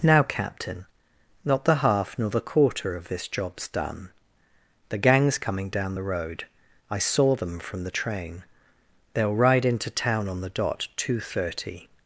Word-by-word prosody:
"Now, 155 -2 +8
Captain, - - -6 0.6
not 135 -2 +1
the 160 -1 +7
half 100 -8 +1
nor 110 -3 -1
the 115 +2 0
quarter 125 - +2
of 90 0 -11
this 90 -1 -5
job's - - -5
done. - - -6 0.8
The 110 - -3
gang's 135 +5 +6
coming 95 0 -4
down 95 -1 -3
the 95 0 -5
road. 85 -4 -5 0.4
I - - -3
saw 135 -2 +5
them 85 -7 -6
from 90 +2 -8
the 95 - -6
train. 90 -4 -5 0.7
They'll 105 -2 +1
ride 125 +2 +6
into 120 -3 +1
town 110 -4 0
on 95 0 -6
the 95 - -7
dot - - -2
two - - -1
thirty." - - -5
105 Hz, 165 wpm, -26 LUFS, 95-130 Hz, 0.8 s, Now